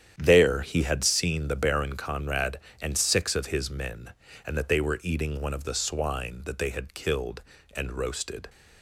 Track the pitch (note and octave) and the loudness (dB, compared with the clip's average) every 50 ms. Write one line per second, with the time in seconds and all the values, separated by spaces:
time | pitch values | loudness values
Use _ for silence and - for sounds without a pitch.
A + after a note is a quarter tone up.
0 | _ - - - D#2 E2 F2 F2+ E2 C#2 C2 C2+ D2 - - E2+ D2+ C#2+ D2+ C#2 | _ -20 -10 2 8 10 10 10 10 8 4 0 -4 0 0 0 2 2 0 2
1 | - - - - - F2 D#2+ D#2 D2+ C#2 C#2 C2+ D2 D2 C#2+ D2 C#2+ C#2 C2+ C2+ | 2 2 2 2 0 0 0 -2 -2 -2 -2 0 2 2 2 0 -2 -2 -6 -6
2 | - - D2 C#2+ C#2+ C#2+ C2+ C2+ C2+ C2 - - - - - - - D#2 C#2 - | -6 -6 -6 -4 -4 -2 -2 -2 -2 -2 -4 -8 -16 -20 -14 -8 -6 -4 -2 0
3 | - - - F#2+ - - - D2+ C#2 - D#2+ C#2+ C#2 C2+ C#2 C2+ C2+ A#1+ A#1 A1+ | 0 2 2 2 0 0 -2 -2 -2 0 -2 -2 -2 -4 -6 -6 -6 -6 -8 -10
4 | A#1+ - - _ - - - - - - D2+ C#2+ C#2 - E2+ D#2 D2 D2 D2 - | -14 -16 -18 _ -20 -20 -20 -12 -8 -4 -4 -2 0 2 2 2 4 2 0 -2
5 | - F2 D#2+ D2+ D#2 D2+ D2 C#2 C#2+ D2 C#2+ C#2 C#2 C2+ B1+ - - - - D2+ | -2 -2 0 0 0 -2 -2 -2 -4 -4 -4 -4 -6 -6 -4 -4 -4 -2 -2 -2
6 | D2+ D2+ C2+ C2 B1 A#1+ A#1+ B1 C#2 - - - - C#2 C#2 - C2+ - _ - | -2 -2 -2 -4 -6 -8 -10 -10 -8 -8 -4 -4 -4 -4 -4 -6 -8 -8 _ -4
7 | - E2 D2+ C2+ B1 A#1+ A#1 - - - - - - _ - - C#2 B1 B1+ B1+ | -2 0 0 0 -2 -6 -8 -12 -16 -20 -20 -20 -20 _ -8 -6 -6 -6 -4 -4
8 | C2 B1+ - - - - - - - - - - - - - - | -4 -4 -4 -6 -8 -8 -10 -12 -14 -16 -20 -20 -20 -20 -20 -20